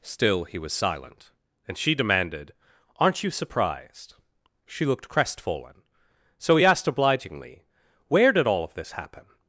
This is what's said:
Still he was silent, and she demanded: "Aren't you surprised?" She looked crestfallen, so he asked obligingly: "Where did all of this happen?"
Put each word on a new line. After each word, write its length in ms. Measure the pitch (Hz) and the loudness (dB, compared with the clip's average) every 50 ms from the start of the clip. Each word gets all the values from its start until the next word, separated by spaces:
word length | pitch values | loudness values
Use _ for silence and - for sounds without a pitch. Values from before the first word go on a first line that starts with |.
Still 440 | _ - - - 123 107 98 90 85 | _ -14 -4 0 2 2 2 0 -2
he 120 | - - | -6 -8
was 160 | 87 78 76 - | -10 -8 -6 -4
silent, 580 | - - 95 80 71 65 62 - _ - _ _ _ _ _ _ _ _ | -2 -2 -2 -2 -4 -10 -16 -20 _ -20 _ _ _ _ _ _ _ _
and 100 | - 95 | -12 -10
she 160 | - - 151 156 | -4 -2 -2 0
demanded: 600 | 135 120 104 98 92 90 82 80 76 73 - _ _ _ _ _ _ _ _ _ - | 0 2 2 2 2 2 -2 -6 -12 -12 -16 _ _ _ _ _ _ _ _ _ 2
"Aren't 240 | 151 185 - - - | 2 2 2 0 -6
you 60 | 190 | -6
surprised?" 880 | - - 160 - - 123 101 85 73 65 65 - _ - - - - _ _ _ _ _ _ _ _ _ _ | -4 -6 -8 -4 -2 0 0 0 -2 -6 -12 -20 _ -20 -20 -20 -20 _ _ _ _ _ _ _ _ _ _
She 180 | _ - - 160 | _ -6 -4 -2
looked 240 | 139 131 - - | -2 -2 -2 -4
crestfallen, 760 | - - 156 135 - - - - - 82 69 60 64 - _ _ _ _ _ _ _ _ _ _ _ _ _ | -2 0 0 0 0 -4 -8 -6 -6 -6 -6 -8 -16 -20 _ _ _ _ _ _ _ _ _ _ _ _ _
so 180 | - - 165 | 2 4 4
he 80 | 160 175 | 6 6
asked 220 | 190 180 - - | 6 4 4 0
obligingly: 800 | 165 127 139 139 135 135 131 - - 78 71 - - - - _ _ _ _ _ _ _ _ _ | -2 0 2 2 2 2 0 -4 -12 -14 -14 -14 -16 -20 -20 _ _ _ _ _ _ _ _ _
"Where 240 | _ - 185 240 269 | _ 2 4 4 4
did 160 | 226 185 139 | 4 4 2
all 160 | 113 101 90 82 | 2 2 2 -2
of 120 | - _ | -4 _
this 180 | - 80 - - | -12 -12 -10 -10
happen?" 320 | - 80 - - - - _ _ _ _ | -12 -12 -12 -16 -20 -20 _ _ _ _